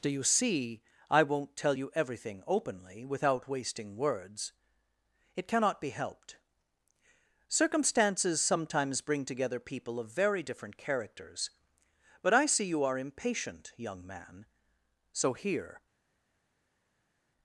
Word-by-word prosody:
Do 145 - 0
you 140 -1 -3
see, 125 - +4 0.3
I 150 +2 +8
won't 145 -1 -3
tell 145 -2 +2
you 135 0 -6
everything 120 -10 -4
openly, 110 - -4
without 135 -1 0
wasting 115 -6 -5
words. 105 -7 -3 0.8
It 185 0 -5
cannot 220 -2 +2
be - - -5
helped. - - -8 1.1
Circumstances 225 - +4
sometimes 150 -8 +2
bring 150 -1 -2
together 130 -2 -3
people 120 -2 -8
of 110 -2 -9
very 200 - +2
different 120 -7 -10
characters.... - - -5 0.7
But 185 - +5
I 260 +5 +8
see 225 -7 +5
you 160 -6 0
are 130 -1 +1
impatient, 140 - -5
young 95 -7 -10
man.... 95 +2 -15 0.7
So - - +2
here - - -5
135 Hz, 120 wpm, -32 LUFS, 115-175 Hz, 1.1 s, I